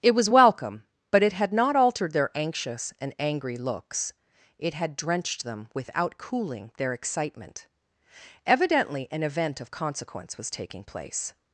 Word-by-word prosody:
It 240 -1 +7
was 235 -3 +4
welcome, 215 - +7 0.3
but 200 0 +7
it 210 -1 +5
had 205 +1 0
not 245 +6 +3
altered 240 - +4
their 140 -3 +2
anxious 145 -6 -4
and 135 0 -6
angry 145 -4 -3
looks; 125 0 -4 0.4
it 165 +1 -3
had 155 -2 -4
drenched 170 +1 -2
them 110 -2 -10
without 170 +6 -3
cooling 125 - -6
their 130 -2 -1
excitement. 150 +5 -6 0.8
Evidently 275 - +3
an 155 0 -3
event 150 -2 -2
of 125 -1 -13
consequence 150 -2 -7
was - - -6
taking - - -9
place. - - -6
155 Hz, 150 wpm, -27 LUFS, 130-205 Hz, 0.8 s, It